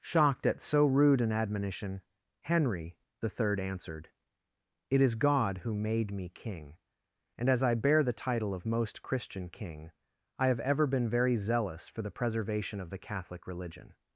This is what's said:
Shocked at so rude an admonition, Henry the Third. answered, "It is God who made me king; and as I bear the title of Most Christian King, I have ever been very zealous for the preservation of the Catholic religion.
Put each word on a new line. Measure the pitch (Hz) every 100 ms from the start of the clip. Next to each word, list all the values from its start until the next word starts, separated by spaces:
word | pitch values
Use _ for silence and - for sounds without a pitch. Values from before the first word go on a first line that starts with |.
Shocked | - 165 147 131 123
at | -
so | - 147
rude | 147 135 147 135
an | 113
admonition, | 110 107 104 101 - 98 95 _ _ _ _
Henry | - 170 139 90 82 - _ _
the | 110
Third. | - 107 101
answered, | 95 95 - 78 78 _ _ _ _ _ _ _ _
"It | 135
is | 135
God | 113 143 143 107 95
who | 120
made | 107 107 113 104
me | 101 90
king; | - 113 90 73 76 _ _ _ _ _ -
and | 123
as | 127
I | 127
bear | 117 135 156
the | 127 -
title | - 120 107
of | 92
Most | 107 117 110 -
Christian | - 127 - 95 87
King, | - 95 76 80 _ _ _ _ -
I | 131
have | 123
ever | 127 143 143
been | 131 117
very | 120 127
zealous | 117 101 117 101 80 -
for | -
the | 104
preservation | - 120 110 104 107 98 101
of | 87
the | 95
Catholic | - 101 87 90
religion. | - 90 90 - 52 - _